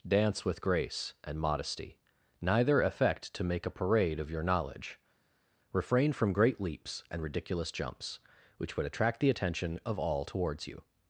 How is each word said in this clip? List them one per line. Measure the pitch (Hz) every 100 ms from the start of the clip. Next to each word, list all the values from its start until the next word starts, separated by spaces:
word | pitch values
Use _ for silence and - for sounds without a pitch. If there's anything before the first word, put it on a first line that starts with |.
| 87
Dance | 98 107 95
with | 92 87
grace | 95 87 69 - - -
and | 76 76
modesty; | 78 73 73 - - - _ _ _ _
neither | 87 110 123 143
affect | 90 - 117 80 -
to | -
make | 90 87 92
a |
parade | - 92 110 90 78
of | 76
your | 80
knowledge; | 85 90 69 - - - _ _ _ _ _ _ _
refrain | 95 - 123 147
from | - 104
great | 95 117 117
leaps | 95 78 - - -
and | 85
ridiculous | 78 82 - 87 80
jumps | - 71 - - - _ - _ _
which | 90 -
would | 73
attract | - 113 -
the | 139
attention | 123 92 85 85 82
of | - 98
all | 80 73
towards | 71 98 87 76 -
you. | - _ _